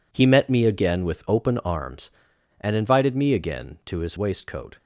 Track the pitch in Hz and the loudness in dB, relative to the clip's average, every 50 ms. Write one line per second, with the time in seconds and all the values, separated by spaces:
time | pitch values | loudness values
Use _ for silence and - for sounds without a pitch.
0 | _ _ _ - 131 131 131 135 - - 127 120 113 110 101 - 101 87 87 90 | _ _ _ 2 4 6 6 4 4 2 2 4 4 2 2 2 0 2 2 0
1 | 90 85 78 - _ - 104 113 - 131 123 117 - 87 85 80 69 65 64 - | -2 -4 -4 -6 _ -2 -2 0 0 0 -2 -2 -2 -4 -4 -4 -6 -8 -10 -12
2 | - - _ _ _ _ _ _ _ _ _ _ - 107 107 110 110 104 131 135 | -14 -16 _ _ _ _ _ _ _ _ _ _ -4 -2 -2 -2 2 2 2 4
3 | 131 139 127 135 143 143 135 92 80 87 71 62 64 60 80 _ _ - 95 85 | 4 0 0 0 0 0 0 0 -2 -4 -8 -8 -10 -14 -16 _ _ -8 -6 -6
4 | 82 87 - - 104 101 92 - - - - 78 53 52 - _ _ | -4 -6 -4 -4 -4 -4 -4 -6 -8 -12 -12 -12 -12 -14 -20 _ _